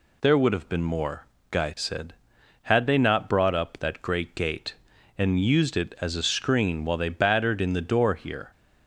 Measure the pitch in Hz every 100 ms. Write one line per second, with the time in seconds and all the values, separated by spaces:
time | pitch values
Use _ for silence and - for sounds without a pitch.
0 | _ _ 139 147 127 98 - 87 82 82
1 | 73 73 - _ _ 90 78 - - 80
2 | 82 - _ _ _ _ - 113 123 139
3 | 120 107 - 98 95 87 82 - 80 -
4 | - 87 85 - 82 78 - - _ _
5 | _ - 98 92 104 151 156 - 85 -
6 | 87 82 - - - 131 98 80 78 82
7 | 85 85 101 110 113 104 92 90 85 117
8 | 117 85 - 73 53 _ _ _